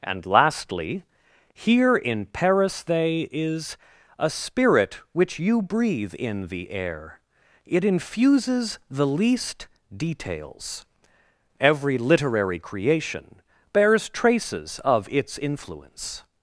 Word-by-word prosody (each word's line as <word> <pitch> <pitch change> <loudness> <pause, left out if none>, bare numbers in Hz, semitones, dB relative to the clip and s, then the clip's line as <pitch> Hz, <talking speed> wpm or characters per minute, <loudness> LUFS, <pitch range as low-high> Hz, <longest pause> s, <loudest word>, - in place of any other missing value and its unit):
And - - -6
lastly, - - +2 0.5
here 245 +2 +4
in 115 -4 -3
Paris 190 +2 +1
they 165 -1 0
is 160 +1 -4 0.4
a - - 0
spirit 255 -2 +2
which 175 0 +1
you 225 +7 +2
breathe 190 - -2
in 105 -6 -6
the 90 -1 -9
air; 85 -5 -8 0.5
it 180 +3 +1
infuses 235 +4 +2
the 140 +2 0
least 220 - 0 0.3
details, 140 - -8 0.8
every 140 -2 +4
literary 115 - +2
creation 120 - -3 0.3
bears 210 +1 +5
traces 230 - 0
of 105 -3 +3
its 140 -1 -2
influence. 95 - -8
160 Hz, 100 wpm, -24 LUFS, -, 0.8 s, bears